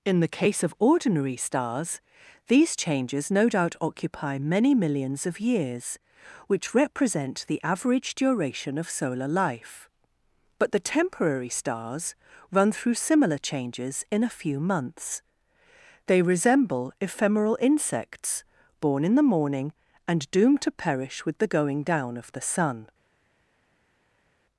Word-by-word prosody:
In 190 Hz, -3 st, +3 dB
the 165 Hz, -2 st, -1 dB
case 205 Hz, -1 st, +2 dB
of 175 Hz, -, 0 dB
ordinary 210 Hz, -, +3 dB
stars 130 Hz, +6 st, -3 dB, 0.5 s
these 300 Hz, +8 st, +6 dB
changes 140 Hz, -2 st, -2 dB
no 205 Hz, +3 st, +5 dB
doubt 180 Hz, -8 st, +1 dB
occupy 155 Hz, -3 st, -5 dB
many 195 Hz, -, +3 dB
millions 145 Hz, -, 0 dB
of 180 Hz, +3 st, -5 dB
years, 165 Hz, -, -2 dB, 0.5 s
which 195 Hz, -2 st, -1 dB
represent 235 Hz, -, +1 dB
the 155 Hz, -, -3 dB
average 245 Hz, +8 st, 0 dB
duration 160 Hz, -, -1 dB
of 165 Hz, -, -6 dB
solar 130 Hz, -3 st, -3 dB
life; 160 Hz, -, -3 dB, 0.7 s
but -, -, +1 dB
the 210 Hz, -, +2 dB
temporary 180 Hz, -, -1 dB
stars 120 Hz, -, -4 dB, 0.4 s
run 195 Hz, +3 st, +5 dB
through 240 Hz, +2 st, -1 dB
similar 285 Hz, -, +4 dB
changes 130 Hz, -1 st, -5 dB
in 210 Hz, +2 st, +1 dB
a 245 Hz, -, -2 dB
few 145 Hz, -6 st, -4 dB
months: 160 Hz, -4 st, -3 dB, 0.9 s
they 185 Hz, -2 st, +6 dB
resemble 180 Hz, -, +3 dB
ephemeral 210 Hz, +3 st, +1 dB
insects, 295 Hz, +5 st, 0 dB, 0.4 s
born 145 Hz, -1 st, +1 dB
in 195 Hz, -, +3 dB
the 290 Hz, +1 st, +6 dB
morning 145 Hz, -, 0 dB, 0.4 s
and 165 Hz, -5 st, -1 dB
doomed 250 Hz, +10 st, +5 dB
to 315 Hz, -, -1 dB
perish 135 Hz, -, -4 dB
with 160 Hz, -1 st, -3 dB
the 220 Hz, -, +1 dB
going 150 Hz, -7 st, 0 dB
down 140 Hz, -8 st, -2 dB
of 120 Hz, -, -14 dB
the 130 Hz, -2 st, -7 dB
sun. 130 Hz, -, -1 dB
170 Hz, 130 wpm, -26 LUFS, 140-215 Hz, 0.9 s, these